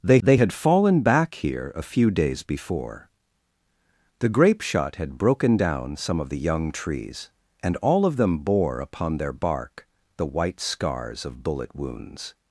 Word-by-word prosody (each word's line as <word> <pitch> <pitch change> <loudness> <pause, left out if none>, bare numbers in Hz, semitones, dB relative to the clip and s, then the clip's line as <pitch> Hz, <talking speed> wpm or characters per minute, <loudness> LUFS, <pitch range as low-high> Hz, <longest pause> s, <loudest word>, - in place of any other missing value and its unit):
They 130 0 +8
they 135 +2 +7
had 120 -2 +3
fallen 180 +1 +5
back 160 +3 +4
here 65 +1 -5
a - - -6
few 115 -3 +2
days 65 -9 -1
before; - - -7 1.1
the 120 - +1
grape 170 - +5
shot - - -2
had 65 -2 -8
broken 125 - +3
down 75 -7 -2
some 85 -3 -2
of 70 -2 -8
the 70 - -5
young 80 0 -2
trees, - - -7 0.3
and 90 -1 -1
all 175 +9 +3
of 170 -8 +1
them 90 -10 +2
bore 85 -6 0
upon 80 -1 -5
their 70 -2 -5
bark - - -5 0.3
the - - -2
white 90 +2 -3
scars 60 -1 -4
of 60 +1 -12
bullet - - -5
wounds. 70 -4 -10
90 Hz, 170 wpm, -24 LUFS, -, 1.1 s, They